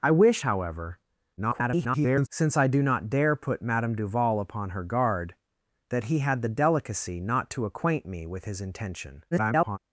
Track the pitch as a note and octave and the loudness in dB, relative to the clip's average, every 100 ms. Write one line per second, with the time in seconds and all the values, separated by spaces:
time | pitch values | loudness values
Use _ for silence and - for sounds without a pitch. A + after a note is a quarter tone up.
0 | C#3 D#3+ A3 A3+ C3+ G2 F2 E2 E2+ F2 | 6 8 8 6 0 0 -2 -4 -8 -10
1 | _ _ _ - G#2+ - A#2+ E3+ A#2+ C3+ | _ _ _ -4 -2 0 0 0 0 2
2 | C#3 C3+ C#3 - D#3 D3+ C3+ C#3 C#3 A#2 | 2 2 0 0 0 4 4 4 2 0
3 | G#2+ C3+ D3+ D3+ - A2+ A2+ A#2 A#2 A2 | 0 0 2 0 -2 -4 0 0 0 -2
4 | G#2 A#2 A#2+ G#2+ G2 A2 G2 F#2+ F2 A#2 | -2 0 0 0 -2 -6 -6 -6 -4 0
5 | B2 F#2+ F2 - _ _ _ _ _ B2 | 0 0 -4 -12 _ _ _ _ _ -4
6 | A2+ D#3 C#3 B2+ A2+ A2 D3+ D#3+ - G#2 | 0 -2 0 0 -2 2 2 2 -2 -8
7 | - F2 F#2+ B2 - - G#2+ - E3+ D#3+ | -6 -6 -2 -2 -2 -4 -6 -2 -2 -2
8 | - F2+ E2 F#2 A2 G2 F#2+ - G#2 F2 | -4 -10 -8 -8 -8 -8 -8 -8 -8 -8
9 | C#2 C#2 _ E3+ G#2+ D3+ E3 G2 _ | -12 -16 _ -2 2 2 0 -4 _